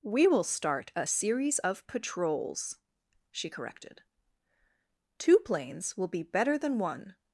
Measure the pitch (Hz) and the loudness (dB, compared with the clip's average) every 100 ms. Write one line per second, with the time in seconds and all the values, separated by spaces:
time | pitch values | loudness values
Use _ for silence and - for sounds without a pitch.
0 | 208 240 359 262 170 - 156 139 - - | 0 4 6 4 2 -2 -2 -2 -4 -4
1 | - - 208 247 285 277 180 196 - 247 | -2 -2 0 0 0 0 -2 -4 -6 -8
2 | - - 170 147 - - - - _ _ | -6 -2 0 0 -4 -8 -10 -12 _ _
3 | _ _ _ - 160 - 120 - - - | _ _ _ -10 -10 -8 -10 -10 -20 -20
4 | _ _ _ _ _ _ _ _ _ _ | _ _ _ _ _ _ _ _ _ _
5 | _ _ - 381 - 170 127 160 - - | _ _ 6 6 6 -4 -2 -8 -8 -4
6 | 180 175 160 185 247 294 294 247 175 135 | -4 -4 -2 0 2 2 0 0 -2 -4
7 | - - _ | -12 -20 _